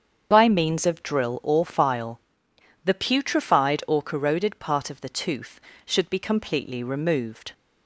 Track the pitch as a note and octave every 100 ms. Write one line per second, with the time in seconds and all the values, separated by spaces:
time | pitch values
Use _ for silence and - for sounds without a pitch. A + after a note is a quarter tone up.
0 | _ _ _ G#3+ A3+ F#3+ D#3+ D#3+ F3+ E3
1 | - C#3+ A#2+ B2 - D3+ - - C#3+ B2
2 | A2+ A#2 _ _ _ _ _ _ F3+ F#3+
3 | - B3+ - D#4 - D#3+ C3+ D3+ - D3+
4 | - D3 D3 E3 G#3 - - C#3+ - C#3
5 | C3+ - - B2+ G#2+ - - - - -
6 | F3 F#3+ - A3 - D3 - B2 A#2+ C#3
7 | E3 C#3+ A2+ A2 - - _ _